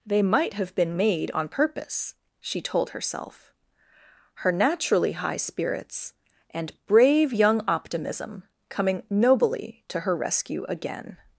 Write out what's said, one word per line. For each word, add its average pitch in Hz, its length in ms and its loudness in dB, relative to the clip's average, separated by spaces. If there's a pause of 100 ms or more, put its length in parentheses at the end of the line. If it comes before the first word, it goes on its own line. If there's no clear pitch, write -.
"They 208 160 2
might 214 320 2
have 202 220 -6
been 170 220 0
made 170 340 0
on 156 180 -4
purpose," - 640 -4 (260)
she - 220 -8
told - 280 -2
herself, - 640 -10 (840)
her - 180 -2
naturally 180 600 2
high 165 240 -6
spirits - 800 -8 (360)
and 165 220 -4 (140)
brave 269 460 6
young 214 360 4
optimism - 760 -6 (240)
coming 190 420 -2
nobly 208 760 2
to 170 120 -4
her 175 160 0
rescue - 520 -4
again. - 500 -8 (200)